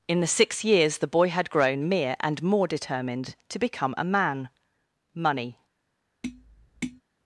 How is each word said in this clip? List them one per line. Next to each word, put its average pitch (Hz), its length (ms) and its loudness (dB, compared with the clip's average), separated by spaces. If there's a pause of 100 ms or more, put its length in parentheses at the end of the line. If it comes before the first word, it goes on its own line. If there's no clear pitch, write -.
In 170 120 2
the 165 80 0
six - 360 0
years 170 340 4
the 151 100 -2
boy 175 220 4
had 175 200 -2
grown 139 380 2
mere 165 320 0
and 151 240 -2
more 190 240 2
determined 127 680 -6 (140)
to - 80 -10
become 143 380 -2
a - 80 -4
man 165 460 -2 (640)
money. 135 460 -2 (1700)